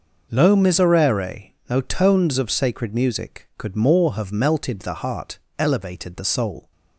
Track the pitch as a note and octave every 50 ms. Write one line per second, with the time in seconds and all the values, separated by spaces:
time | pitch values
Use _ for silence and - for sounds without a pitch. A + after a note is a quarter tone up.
0 | _ _ _ _ _ _ A#2 A#2+ D3+ F#3+ G#3 G3 F#3+ F#3 F3 - F#3 E3+ E3+ E3
1 | D#3 C3+ A2 G2 F#2 F2+ E2+ - G2 _ _ _ _ _ A#2+ C3 C3 - - -
2 | F#3 G3 G3 F#3+ F3+ D#3+ B2+ C3 B2+ G#2+ - - C#3 B2+ A#2 - B2 G2+ G#2 A#2
3 | B2+ B2+ A2+ - - - _ - - _ _ - - G#2 F#2+ G#2+ A2 C3+ E3 F#3
4 | F3 D3 G2 G#2 G#2 F#2 G#2 G#2 B2 D3 D#3+ D3+ - C#3+ A2+ F#2 - F#2 E2+ -
5 | - C3 A#2 E2+ - - - _ _ _ _ - D3 D3 C#3 A2 - F2+ F2+ -
6 | - F2+ F2+ - F#2+ - - C3 A#2 G#2 E2 - - _ _ _ _ _ _